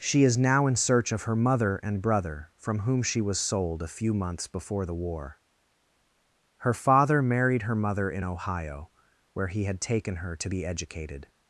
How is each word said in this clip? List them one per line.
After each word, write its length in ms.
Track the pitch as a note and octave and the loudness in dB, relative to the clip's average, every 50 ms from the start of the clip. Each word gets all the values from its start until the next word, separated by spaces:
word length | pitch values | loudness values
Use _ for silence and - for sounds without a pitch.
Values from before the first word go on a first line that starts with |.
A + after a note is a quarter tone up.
| - | -2
She 200 | - - C#3+ C#3 | 2 6 6 6
is 120 | C3 A2+ | 6 6
now 300 | B2 C3 C3 C3 C#3 C#3+ | 4 4 4 4 4 4
in 100 | C3+ B2+ | 4 2
search 360 | A#2 - - B2+ A#2+ A2+ - | 2 2 4 4 4 4 2
of 120 | A2+ G#2+ - | -4 -4 -2
her 120 | - A2+ | -2 2
mother 440 | A2+ A#2 B2+ C3 A#2 A2+ G2+ G2 - | 2 4 4 4 4 2 2 2 0
and 180 | - G#2 G#2 G2 | -2 -4 -4 -2
brother, 520 | F#2+ A2+ A2 G2+ F2+ E2 D2+ D2 D2+ - _ | 0 2 2 2 0 -2 -8 -8 -12 -16 _
from 240 | _ - A#2 G#2+ G#2 | _ -6 -4 -4 -2
whom 220 | G2 B2 C3 B2+ | 0 0 0 0
she 180 | A#2 - - A#2+ | 0 0 -2 -2
was 180 | G#2+ G2+ F#2+ - | 0 0 -2 -2
sold 440 | - - A2+ G2 F#2 E2+ E2 D#2+ | -2 -2 0 0 0 0 -2 -4
a 40 | E2+ | -6
few 280 | D#2+ - - A2+ A2 G#2+ | -8 -6 -2 -2 0 0
months 340 | G2+ F#2 F2 F2 - - - | 0 0 -2 -4 -6 -10 -8
before 380 | - F#2 - - G#2 G2+ F#2+ | -8 -10 -6 -4 -4 -4 -2
the 80 | E2+ E2+ | -2 -4
war. 480 | E2+ F2 F2 E2 D#2 C#2+ C2 D2+ _ _ _ _ _ _ _ _ _ _ _ _ _ _ _ _ _ _ _ _ _ _ _ _ | -4 -4 -4 -6 -6 -8 -12 -16 _ _ _ _ _ _ _ _ _ _ _ _ _ _ _ _ _ _ _ _ _ _ _ _
Her 160 | _ - B2 | _ -2 -2
father 480 | A2+ - - C#3 C3 C3+ C#3+ C#3 D3+ D3 | -2 0 2 4 6 6 6 4 4 2
married 440 | C3+ B2 A#2+ B2 B2+ B2+ B2+ A#2+ G#2 | 2 2 2 2 2 2 2 0 0
her 120 | A2 A#2 | -2 -2
mother 340 | G#2+ G#2+ G#2 G2+ G2+ G2 F#2+ | 0 0 0 0 -2 -2 -2
in 140 | D2 G2 | -2 -4
Ohio, 680 | F#2 F2+ F2+ F2 - G2+ F2+ F2 D#2+ D2+ C#2+ C#2+ D#2+ _ _ _ _ _ _ _ _ _ | -4 -4 -6 -6 -6 -6 -4 -4 -6 -8 -10 -12 -14 _ _ _ _ _ _ _ _ _
where 160 | _ F#2+ G2 F#2 | _ -6 -4 -4
he 160 | F2+ G#2+ G2+ | -2 -4 -2
had 160 | G2 F#2+ F2+ | -4 -4 -6
taken 360 | - - A#2 A2 - A2 F#2 | -4 -2 -2 -2 -2 -4 -8
her 200 | E2 E2+ F2+ E2+ | -6 -6 -8 -8
to 120 | - - | -8 -6
be 200 | G2 F#2+ F#2 D#2+ | -4 -4 -4 -4
educated. 600 | F2 F2+ D#2+ E2+ - - E2 D#2 D2 C#2+ C#2 C#2+ _ _ _ _ | -4 -6 -6 -8 -10 -10 -12 -10 -10 -12 -14 -14 _ _ _ _